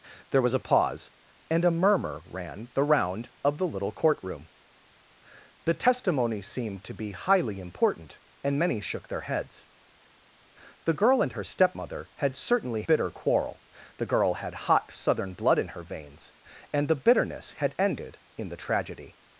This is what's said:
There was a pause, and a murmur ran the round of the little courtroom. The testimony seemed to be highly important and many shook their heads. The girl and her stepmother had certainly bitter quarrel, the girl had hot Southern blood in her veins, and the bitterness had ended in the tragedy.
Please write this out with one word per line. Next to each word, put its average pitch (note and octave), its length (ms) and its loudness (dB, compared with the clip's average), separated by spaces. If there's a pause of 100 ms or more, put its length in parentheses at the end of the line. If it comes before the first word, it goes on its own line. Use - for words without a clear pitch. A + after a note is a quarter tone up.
(300)
There C3+ 100 4
was A#2+ 140 2
a C3 100 -2
pause, D#2 460 2 (400)
and E3 140 2
a E3+ 80 4
murmur D3+ 520 2
ran F2+ 500 -8
the C#3 100 2
round A2+ 480 0 (100)
of D3 160 2
the F#3 80 0
little G2+ 240 -2
courtroom. F#2 580 0 (1160)
The E3 80 4
testimony C3 680 2
seemed G2+ 440 -6
to A#2 100 -10
be G#2 160 -4
highly B2 480 0
important F2+ 640 -4 (240)
and C#3+ 160 0
many D#3+ 180 0
shook - 300 -6
their E2+ 140 -4
heads. A2 440 -6 (1160)
The D#3+ 100 2
girl B3 260 4
and C#3 120 2
her G#2+ 100 -6
stepmother E2+ 720 -2
had C#3 220 -2
certainly B2+ 500 -2
bitter A#2 240 2
quarrel, E2+ 500 0 (360)
the A#2 120 -4
girl G#2 240 4
had F2+ 320 -6
hot - 280 2
Southern G#2+ 420 -2
blood B2+ 240 2
in G#2 80 -2
her F2 160 -10
veins, D#2 500 -12 (400)
and D3 160 0
the D3+ 140 0
bitterness C3+ 500 2
had C#3 240 -2
ended A#2 420 -2 (180)
in G2 120 -6
the E2 80 -8
tragedy. F2 640 -4 (200)